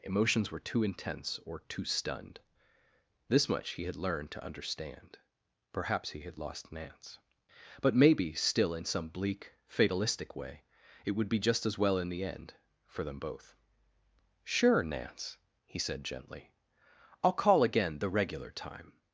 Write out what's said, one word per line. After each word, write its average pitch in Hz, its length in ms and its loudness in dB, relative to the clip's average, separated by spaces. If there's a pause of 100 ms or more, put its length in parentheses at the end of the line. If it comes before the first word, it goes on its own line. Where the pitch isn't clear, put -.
Emotions 101 480 2
were 82 80 -6
too - 240 0
intense 85 600 -4
or 80 240 -8
too - 160 -4
stunned. - 540 -6 (880)
This 135 180 4
much - 240 -2
he 87 120 -6
had 85 120 -4
learned 78 360 -2
to - 140 -10
understand. 76 760 -10 (540)
Perhaps 95 380 -2
he 78 100 -10
had 80 180 -12
lost - 320 -10
Nance. - 480 -12 (600)
But 123 140 2
maybe, 123 380 6
still 87 400 0
in 82 100 -6
some 82 260 -4
bleak, 98 440 -4 (120)
fatalistic - 720 0
way 69 280 -10 (420)
it 110 60 0
would 101 180 0
be 113 100 2
just 113 260 2
as 107 120 0
well 98 200 4
in 90 120 -2
the 90 160 -4
end, - 280 -10 (320)
for 85 200 -6
them 69 120 -6
both. - 380 -8 (880)
"Sure, 226 400 4
Nance," 67 540 -6 (280)
he - 140 -8
said 71 240 -4
gently. 69 480 -12 (720)
"I'll 185 100 6
call 185 300 6
again 92 360 2
the 101 100 0
regular 78 420 0
time..." - 480 -14 (140)